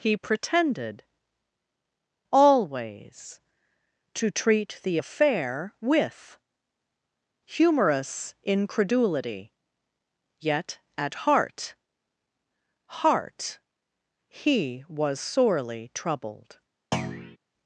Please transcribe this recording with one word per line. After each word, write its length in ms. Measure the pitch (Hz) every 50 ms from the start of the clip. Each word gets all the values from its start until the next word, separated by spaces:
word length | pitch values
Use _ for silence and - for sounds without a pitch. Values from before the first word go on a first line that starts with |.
He 160 | - 220 214
pretended 840 | 202 - - 220 220 - - - 339 339 294 220 143 120 110 104 - _ _ _ _ _ _ _ _ _ _ _ _ _ _ _ _ _ _ _ _ _ _ _ _ _ _ -
always 1040 | 269 285 285 277 254 202 147 139 127 117 110 104 104 113 - _ - - - - _ _ _ _ _ _ _ _ _ _ _ _ _ _ _ _
to 160 | - 226 214
treat 480 | - - - 233 220 214 208 - - -
the 160 | - 190 170
affair 800 | 156 - - - - 302 294 240 180 139 123 123 139 170 208 _ _
with 580 | 220 247 311 311 190 120 - - - - - _ _ _ _ _ _ _ _ _ _ _ _ _ _ _ _ _ _ _ _ _ _
humorous 880 | _ - - 320 339 311 277 202 165 143 135 135 - - - - - - _ _
incredulity, 1040 | 202 196 196 202 - - - 202 180 240 254 240 202 160 135 123 120 107 95 98 - _ _ _ _ _ _ _ _ _ _ _ _ _ _ _ _ _ _
yet 400 | - 156 147 151 - - - _ _ _ _
at 300 | - 147 139 - - -
heart 480 | 294 294 220 135 - _ - - - - _ _ _ _ _ _ _ _ _ _ _ _ _ _ _ _ _ _ _ _ _ _ _ - -
heart 560 | - 320 262 147 85 - _ - - - - _ _ _ _ _ _ _ _ _ _ _ _ _ _ _
he 560 | _ - - 311 285 226 160 127 123 127 139
was 320 | 160 160 147 151 143 139 135
sorely 720 | - - - 262 254 226 180 147 127 117 117 113 113 123
troubled. 680 | _ - - 175 151 131 - 107 107 101 107 _ - _ _ _ _ _ _ _ - - - - - - - - - _ _ _ _ _ _